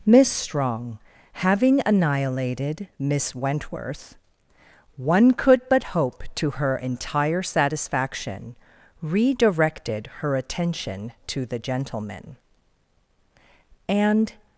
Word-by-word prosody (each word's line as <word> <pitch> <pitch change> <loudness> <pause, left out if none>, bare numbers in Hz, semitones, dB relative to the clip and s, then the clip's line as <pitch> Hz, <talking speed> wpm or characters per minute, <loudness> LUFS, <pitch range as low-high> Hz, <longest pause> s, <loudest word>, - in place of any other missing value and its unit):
Miss 245 +4 +9
Strong, 120 -5 -3 0.4
having 255 +9 +3
annihilated 140 - 0
Miss 140 -1 -1
Wentworth, 135 +3 -6 0.8
one 185 - +5
could 255 0 +5
but 265 -7 +2
hope 145 -7 -1
to 150 -3 0
her 135 -1 -1
entire 145 +7 -2
satisfaction, 135 - -2 0.5
redirected 165 - +1
her 145 -3 -1
attention 130 - -5 0.2
to 135 -2 -4
the 120 0 -6
gentleman. 115 -6 -7 1.5
"And 210 +2 +2
145 Hz, 85 wpm, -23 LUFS, 130-195 Hz, 1.5 s, Miss